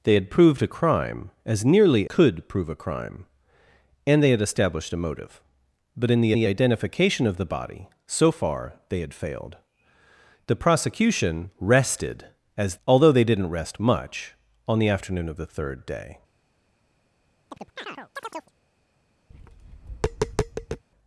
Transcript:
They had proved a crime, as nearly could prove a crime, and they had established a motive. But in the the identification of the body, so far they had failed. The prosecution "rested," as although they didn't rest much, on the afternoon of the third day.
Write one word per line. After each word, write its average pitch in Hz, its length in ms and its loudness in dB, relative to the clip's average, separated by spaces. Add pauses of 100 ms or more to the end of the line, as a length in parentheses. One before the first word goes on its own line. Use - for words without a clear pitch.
They 107 120 4
had 98 160 0
proved 160 320 6
a 101 40 0
crime, 76 600 -2 (160)
as 110 200 -2
nearly 151 440 6
could 110 380 2
prove 87 220 -4
a 82 60 -8
crime, 58 500 -10 (800)
and 147 180 4
they 139 80 6
had 110 120 4
established 92 500 -2
a 85 60 -4
motive. - 420 -8 (560)
But 117 140 -2
in 117 100 4
the 110 140 2
the 110 140 2
identification 120 840 0
of 92 80 -2
the 90 100 -4
body, 71 440 -10 (180)
so 160 240 2
far 67 440 -6 (140)
they 90 120 -6
had 73 120 -10
failed. - 440 -12 (920)
The 120 80 0
prosecution 120 1040 -2
"rested," 92 680 0 (280)
as 101 300 -6
although 135 260 6
they 123 120 4
didn't 98 260 0
rest 85 300 -10
much, 101 540 -2 (340)
on 110 100 0
the 110 120 2
afternoon 92 380 -4
of 76 120 -10
the 80 80 -8
third 69 400 -10
day. - 320 -12 (4000)